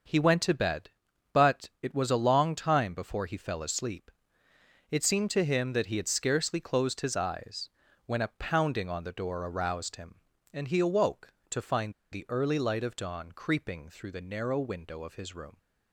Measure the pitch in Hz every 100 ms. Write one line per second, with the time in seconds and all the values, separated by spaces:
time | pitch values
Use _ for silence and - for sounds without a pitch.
0 | - 156 160 170 - 147 92 78 - _
1 | _ _ _ 143 143 - - _ 131 139
2 | 127 123 117 135 156 160 160 151 107 90
3 | - 104 92 98 - 85 78 - 127 87
4 | - _ _ _ _ _ _ _ _ 151
5 | - 202 208 202 156 131 127 120 104 107
6 | 95 - 127 147 - 170 - 127 131 -
7 | 139 104 90 82 - - - _ _ _
8 | - 117 113 _ - 160 156 113 90 87
9 | 87 90 92 87 87 87 90 87 85 -
10 | 85 - _ _ _ 143 139 175 175 202
11 | 147 - - _ _ 127 - 123 107 -
12 | _ 98 - 123 143 151 120 110 120 -
13 | 95 87 85 - - 151 - 85 73 -
14 | 101 90 90 104 120 139 131 90 80 80
15 | 80 - 92 85 73 - _ _ _